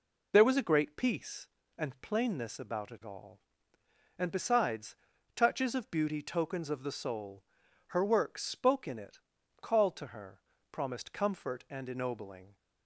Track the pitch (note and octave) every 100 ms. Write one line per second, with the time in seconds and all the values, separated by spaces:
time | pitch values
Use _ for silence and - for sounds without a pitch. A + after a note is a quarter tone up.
0 | _ _ _ G3+ A3 C4 - D3+ D3+ -
1 | B3+ E3 - - - _ _ - D3+ -
2 | - G#3+ B3 D#3+ A2+ - A2 A2 G#2 A2+
3 | A2+ G2 G#2 G2+ _ _ _ _ _ _
4 | _ - F3+ F3 - A#3+ D3+ A2+ - -
5 | _ _ _ - A#3 - B3+ B3+ G#3 D#3+
6 | D3+ D3+ C#3+ F3 D#3+ F3+ D3 C#3 C3+ -
7 | C#3 A2 G2+ G2 _ _ _ _ _ F3+
8 | G3+ A3 C#3+ - - - B3+ C4+ E3 A#2
9 | G2 - _ _ _ _ - A3+ G3 -
10 | C#3 A2+ G2 G2 _ _ _ - C3+ B2
11 | - - G3+ F#3+ C#3 B2+ - C3+ C3 B2
12 | B2+ A#2 G2 F#2+ F#2+ G2+ _ _